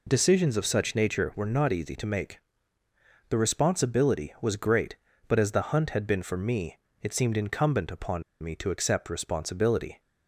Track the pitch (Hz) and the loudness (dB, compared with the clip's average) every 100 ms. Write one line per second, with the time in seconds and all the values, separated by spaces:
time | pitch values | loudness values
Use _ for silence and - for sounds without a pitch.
0 | - 131 - 185 165 107 - 110 - 117 | 2 2 4 4 4 0 0 0 0 0
1 | 110 - 85 - 104 127 147 90 78 71 | 0 2 -2 -2 -2 0 0 0 -4 -6
2 | 107 101 78 - _ _ _ _ _ _ | -4 -4 -4 -12 _ _ _ _ _ _
3 | _ _ _ 120 110 - 156 185 123 120 | _ _ _ 0 0 2 2 2 0 2
4 | 139 85 76 - 117 101 104 110 - - | 2 2 -4 -4 -4 -2 2 2 0 -10
5 | _ _ _ 113 104 107 - 151 156 104 | _ _ _ 2 4 0 0 0 0 -2
6 | 104 98 - 90 104 120 80 - _ _ | 0 -2 -2 -4 -2 -2 -4 -10 _ _
7 | - - 123 110 104 - 151 123 80 82 | -6 0 0 0 -2 0 2 2 -2 -8
8 | - 87 - _ 82 80 98 85 - 104 | -6 -6 -6 _ -8 -4 -4 -2 -2 -2
9 | - 85 - 80 78 90 110 107 - - | -2 -8 -4 -4 -4 0 2 2 -4 -14
10 | _ _ | _ _